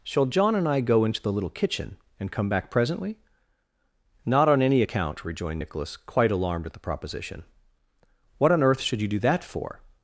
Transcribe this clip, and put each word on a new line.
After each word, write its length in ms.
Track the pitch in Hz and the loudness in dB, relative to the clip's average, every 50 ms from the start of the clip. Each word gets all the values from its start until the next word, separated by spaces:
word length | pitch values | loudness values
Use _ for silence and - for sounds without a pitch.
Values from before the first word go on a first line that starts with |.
| _ | _
Shall 220 | - - 147 135 | -2 0 0 0
John 300 | 131 127 180 196 214 226 | 2 2 2 2 2 2
and 120 | 202 175 | 2 2
I 140 | 151 143 139 | 2 2 2
go 240 | 123 120 117 113 110 | 2 4 4 4 4
into 160 | 110 110 - | 4 0 -2
the 100 | - 107 | -2 0
little 180 | 98 104 95 85 | 0 0 -2 -4
kitchen, 480 | _ - - - - - 73 - - _ _ _ _ _ | _ -2 -2 -2 -2 -6 -8 -10 -12 _ _ _ _ _
and 120 | 98 92 | -8 -6
come 180 | - - 104 101 | -2 -2 -2 0
back 220 | 101 92 - - | 0 -2 -2 0
presently?' 480 | - 123 120 131 170 - - 202 220 _ _ _ _ _ _ _ _ _ _ _ _ _ _ _ _ _ _ _ _ _ _ | 0 0 0 0 -2 -6 -6 -8 -10 _ _ _ _ _ _ _ _ _ _ _ _ _ _ _ _ _ _ _ _ _ _
'Not 240 | 117 127 139 156 151 | 0 2 4 4 4
on 120 | 147 135 | 4 4
any 220 | 131 131 139 131 | 4 4 4 4
account,' 440 | 110 - - 98 87 76 76 - - | 2 2 0 -4 -2 -2 -4 -6 -8
rejoined 340 | 85 82 - 90 80 80 | -10 -8 -6 -6 -6 -6
Nicholas, 400 | 80 78 - - 78 73 - - | -6 -8 -8 -8 -8 -8 -8 -10
quite 340 | - _ - - 127 117 107 | -18 _ -4 0 0 2 2
alarmed 360 | 104 90 92 90 87 82 80 | 2 0 -2 -2 -4 -6 -8
at 60 | 80 | -10
the 60 | - - | -14 -12
proposition. 640 | - - 76 - - 78 - - - - - - - _ _ _ _ _ _ _ _ _ _ _ _ _ _ _ _ _ _ _ | -8 -8 -8 -8 -8 -10 -10 -10 -10 -12 -14 -16 -16 _ _ _ _ _ _ _ _ _ _ _ _ _ _ _ _ _ _ _
'What 120 | 139 160 | 2 2
on 120 | 175 165 | 4 4
earth 180 | 139 131 135 - | 4 2 2 0
should 200 | - - 127 107 | -2 -4 -2 -2
you 80 | 107 101 | -2 -2
do 100 | 104 104 | -2 0
that 240 | 113 127 165 180 - | 2 0 0 0 -4
for? 360 | - - - - - - - - - _ _ | -8 -10 -10 -8 -8 -14 -16 -20 -20 _ _